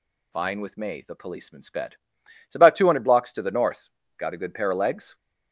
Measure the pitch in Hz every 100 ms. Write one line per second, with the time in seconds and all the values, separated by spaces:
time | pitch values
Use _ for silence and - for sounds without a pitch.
0 | _ _ _ 85 92 101 101 - 104 76
1 | - 82 95 80 - 71 - 82 62 -
2 | _ _ _ - _ 151 165 - 185 143
3 | 117 120 - - 98 107 107 - - _
4 | _ _ 82 85 90 92 101 92 107 185
5 | - - _ _ _